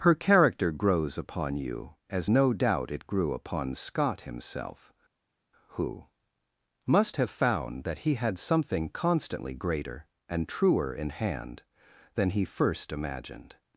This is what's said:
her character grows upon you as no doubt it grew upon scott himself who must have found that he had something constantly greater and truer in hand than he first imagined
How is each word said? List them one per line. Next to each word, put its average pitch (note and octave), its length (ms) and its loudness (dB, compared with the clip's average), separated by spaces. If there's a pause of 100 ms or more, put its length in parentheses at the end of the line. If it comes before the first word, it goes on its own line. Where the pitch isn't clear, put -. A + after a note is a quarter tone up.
her E3+ 140 6
character D#3 560 6
grows D#2+ 440 2
upon D2 420 -2
you B1 360 -6 (160)
as F#2+ 220 0
no C3 240 6
doubt F2+ 400 0
it D2 160 -8
grew E2+ 260 0
upon C2+ 400 -4
scott B2+ 460 -4
himself A#1+ 720 -10 (760)
who A#1+ 360 -6 (840)
must F#3 300 2
have C3 160 0
found C#2+ 540 -2
that E2 140 -4
he D3+ 160 0
had A2 240 -2
something G2 500 0
constantly C2+ 680 -2
greater C#2+ 540 -4 (200)
and E2 200 -2
truer F#2 440 2
in D2 180 -4
hand B1 520 -6 (520)
than F#2+ 160 2
he G2+ 120 0
first - 480 -2
imagined C2+ 640 -8 (220)